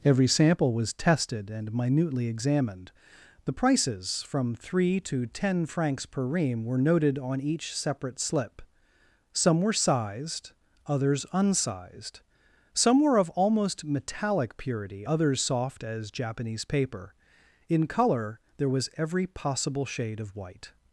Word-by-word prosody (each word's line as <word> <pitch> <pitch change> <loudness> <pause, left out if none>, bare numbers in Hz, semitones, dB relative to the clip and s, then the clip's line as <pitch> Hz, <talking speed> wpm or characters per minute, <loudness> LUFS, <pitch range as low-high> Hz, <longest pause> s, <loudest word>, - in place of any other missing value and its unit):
Every 135 -2 +6
sample 155 -1 +5
was 115 -2 -1
tested 120 - +1
and 110 0 -8
minutely 125 +2 +1
examined; 115 -5 -1 0.5
the 145 - -2
prices, 130 - +1
from 125 -5 -2
three 185 - 0
to 130 -8 -3
ten 180 - -1
francs 150 -7 -2
per 135 - -5
ream, 125 -5 -1
were 130 +2 -1
noted 150 -1 +3
on 135 0 -4
each 150 +4 -4
separate 135 -4 -4
slip; - - -2 0.7
some 170 -2 +4
were 220 +3 +2
sized, 140 - 0 0.3
others 140 -1 +1
unsized; 185 - -1 0.5
some 240 +3 +6
were 285 -7 +6
of 185 -4 +2
almost 200 -2 +2
metallic 150 - -2
purity, 105 -6 -7
others 150 -2 +1
soft 130 -1 -1
as 110 -2 -8
Japanese 115 -3 -5
paper; 130 - -3 0.6
in 160 -1 +3
color 125 - 0 0.2
there 140 -2 +1
was 130 -2 0
every 180 +4 -1
possible 140 -3 -3
shade 110 -2 -5
of 105 -3 -10
white. 95 -3 -14
135 Hz, 135 wpm, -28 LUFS, 115-165 Hz, 0.7 s, Every